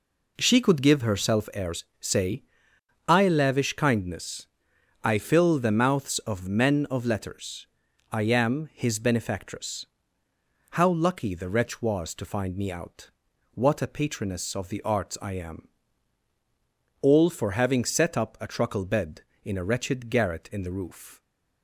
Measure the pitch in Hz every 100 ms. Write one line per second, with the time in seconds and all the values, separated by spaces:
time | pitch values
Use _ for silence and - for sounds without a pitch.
0 | _ _ _ - - 247 240 151 139 147
1 | 113 101 - 110 - 101 90 85 - _
2 | - 104 92 117 _ _ _ _ _ _
3 | - 175 196 156 139 131 135 - 147 113
4 | 90 82 - - - _ _ _ _ _
5 | 113 110 - 160 175 156 117 107 127 139
6 | - - - 92 92 104 131 147 143 131
7 | 120 107 - - - - - _ _ _
8 | _ 113 107 120 117 139 156 - 123 110
9 | 120 117 - 98 - - - - - _
10 | _ _ _ _ _ _ _ - 180 165
11 | 170 180 107 87 92 107 120 - 113 98
12 | 82 - 101 104 95 90 101 87 87 -
13 | - _ _ _ _ - 131 151 123 -
14 | 147 - 101 90 - 98 92 101 107 104
15 | 90 - 104 95 85 80 _ _ _ _
16 | _ _ _ _ _ _ _ _ _ _
17 | 139 147 170 - 107 98 123 131 113 -
18 | 165 131 110 - 107 - 143 107 95 110
19 | 82 78 _ _ - 98 90 123 - 127
20 | 117 120 101 82 - 104 90 95 85 -
21 | - - _ _ _ _